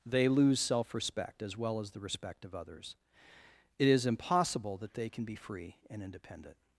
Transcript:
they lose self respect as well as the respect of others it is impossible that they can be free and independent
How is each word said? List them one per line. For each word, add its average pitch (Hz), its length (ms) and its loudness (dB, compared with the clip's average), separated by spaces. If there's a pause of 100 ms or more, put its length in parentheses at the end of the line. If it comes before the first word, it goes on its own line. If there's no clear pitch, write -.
they 127 220 4
lose 135 320 6
self - 340 0
respect - 500 -6
as 101 140 -8
well 113 220 -2
as 104 120 -8
the 104 80 -12
respect 98 460 -10
of 95 100 -12
others 87 400 -12 (800)
it 139 100 6
is 131 180 6
impossible 117 720 0
that 104 180 -12
they 113 140 -4
can 117 160 -6
be 107 100 -8
free 90 440 -12 (120)
and 107 120 -10
independent 90 540 -14 (240)